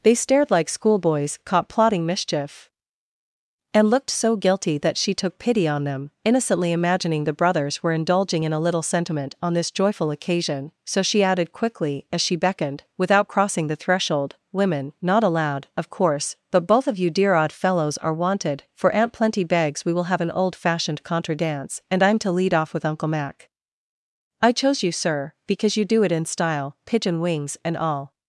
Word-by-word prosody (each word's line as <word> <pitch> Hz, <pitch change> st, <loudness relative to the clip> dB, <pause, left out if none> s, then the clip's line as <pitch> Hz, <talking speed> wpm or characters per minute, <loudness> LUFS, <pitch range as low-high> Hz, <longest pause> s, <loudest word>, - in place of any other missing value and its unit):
They 225 Hz, +2 st, +7 dB
stared 270 Hz, +4 st, +3 dB
like 170 Hz, -6 st, +3 dB
schoolboys 165 Hz, -10 st, +1 dB
caught 175 Hz, -3 st, +1 dB
plotting 220 Hz, -7 st, +3 dB
mischief 165 Hz, -5 st, -4 dB, 1.0 s
and 215 Hz, 0 st, +6 dB
looked 260 Hz, +3 st, +1 dB
so 225 Hz, 0 st, +2 dB
guilty 185 Hz, -5 st, +1 dB
that 145 Hz, -, -1 dB
she 200 Hz, -, +1 dB
took 185 Hz, -1 st, -4 dB
pity 225 Hz, -6 st, +1 dB
on 145 Hz, -2 st, -1 dB
them, 140 Hz, 0 st, -6 dB
innocently 195 Hz, -8 st, +2 dB
imagining 170 Hz, -2 st, 0 dB
the 155 Hz, -, 0 dB
brothers 150 Hz, -3 st, 0 dB
were 170 Hz, -1 st, 0 dB
indulging 175 Hz, +1 st, +1 dB
in 160 Hz, 0 st, -1 dB
a 155 Hz, -, -1 dB
little 170 Hz, 0 st, 0 dB
sentiment 160 Hz, -5 st, -2 dB
on 175 Hz, 0 st, 0 dB
this 170 Hz, -1 st, 0 dB
joyful 195 Hz, -5 st, 0 dB
occasion, 150 Hz, -2 st, -3 dB
so 195 Hz, -4 st, 0 dB
she 205 Hz, +3 st, +3 dB
added 180 Hz, -3 st, +1 dB
quickly, 160 Hz, -12 st, -4 dB
as 175 Hz, -, -2 dB
she 180 Hz, -, +2 dB
beckoned, 160 Hz, -5 st, -2 dB
without 200 Hz, +2 st, +4 dB
crossing 195 Hz, -6 st, 0 dB
the 155 Hz, -, -3 dB
threshold, 160 Hz, -5 st, -1 dB
"Women 160 Hz, -8 st, -1 dB
not 205 Hz, +5 st, +3 dB
allowed, 155 Hz, -7 st, 0 dB
of 170 Hz, -, -5 dB
course, 150 Hz, -6 st, 0 dB
but 180 Hz, -2 st, +2 dB
both 245 Hz, +8 st, +4 dB
of 230 Hz, -, -1 dB
you 175 Hz, -2 st, 0 dB
dear 195 Hz, +2 st, +3 dB
Odd 155 Hz, -1 st, +3 dB
Fellows 170 Hz, -6 st, 0 dB
are 160 Hz, 0 st, -2 dB
wanted, 175 Hz, -4 st, -2 dB
for 185 Hz, -, +2 dB
Aunt 230 Hz, +2 st, +1 dB
Plenty 220 Hz, -4 st, 0 dB
begs 160 Hz, -4 st, 0 dB
we 170 Hz, -, +1 dB
will 175 Hz, +1 st, -2 dB
have 180 Hz, -1 st, +1 dB
an 170 Hz, -1 st, -1 dB
old 185 Hz, 0 st, -1 dB
fashioned 165 Hz, -3 st, -1 dB
contra 165 Hz, -1 st, -3 dB
dance, 150 Hz, -4 st, -4 dB
and 185 Hz, +1 st, +2 dB
I'm 205 Hz, +3 st, +6 dB
to 200 Hz, -4 st, -1 dB
lead 185 Hz, 0 st, +1 dB
off 155 Hz, 0 st, 0 dB
with 165 Hz, -1 st, -4 dB
Uncle 155 Hz, 0 st, -2 dB
Mac. 150 Hz, -3 st, -5 dB, 0.9 s
I 230 Hz, +2 st, +7 dB
chose 270 Hz, +1 st, +1 dB
you, 180 Hz, -3 st, 0 dB
sir, 155 Hz, -3 st, -2 dB
because 210 Hz, +1 st, 0 dB
you 210 Hz, -, +2 dB
do 225 Hz, +2 st, +3 dB
it 180 Hz, -4 st, +3 dB
in 165 Hz, 0 st, -1 dB
style, 150 Hz, -5 st, -2 dB
pigeon 205 Hz, -8 st, 0 dB
wings 165 Hz, -3 st, -3 dB
and 165 Hz, 0 st, -3 dB
all. 145 Hz, -4 st, -4 dB
175 Hz, 190 wpm, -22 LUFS, 155-195 Hz, 1.0 s, They